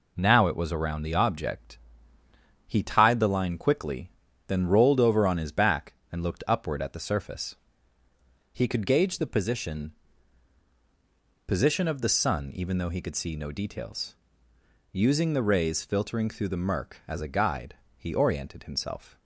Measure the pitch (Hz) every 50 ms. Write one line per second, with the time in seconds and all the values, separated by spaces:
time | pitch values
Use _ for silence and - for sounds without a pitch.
0 | _ _ _ 82 92 104 120 120 101 87 65 71 85 78 82 78 80 78 76 78
1 | 76 80 80 87 113 117 85 73 73 57 - - _ - - - - - - -
2 | - - _ _ _ _ _ _ _ _ _ _ _ - - 104 - - - -
3 | 107 113 123 117 110 101 98 95 92 90 87 85 - 147 147 - - 76 67 64
4 | 85 - _ _ _ _ _ _ _ - 98 92 90 85 95 107 120 139 143 131
5 | 120 117 107 107 104 95 90 85 80 73 - - 104 107 82 73 _ - _ _
6 | _ _ - 85 85 87 80 - - - 117 - - - 76 69 71 69 - 82
7 | - - 104 101 - - - - - - - _ _ _ _ _ _ _ _ _
8 | _ _ _ _ _ _ _ _ _ _ _ - 127 - - 117 98 90 127 151
9 | 185 190 - - 156 - - 113 90 104 123 - - - 78 78 73 78 - _
10 | _ _ _ _ _ _ _ _ _ _ _ _ _ _ _ _ _ _ _ _
11 | _ _ _ _ _ _ _ _ _ - 104 90 110 151 - - 180 165 151 135
12 | 120 110 - - - 135 101 71 71 69 - - 90 87 95 92 87 85 85 92
13 | - 85 78 - - 87 78 76 76 73 73 98 101 104 - - 57 53 - -
14 | - - _ _ _ _ _ _ _ _ _ _ _ _ _ _ _ _ - 92
15 | 104 127 143 151 170 165 151 135 113 104 101 90 82 80 80 - - _ 104 101
16 | 101 - - 113 110 110 - - 107 92 90 87 90 95 92 69 62 _ - -
17 | _ - 76 85 78 71 69 95 107 98 71 65 60 - - _ _ _ _ _
18 | - 85 - - 143 131 92 71 67 - - - - - 71 - - - - -
19 | - - - _ _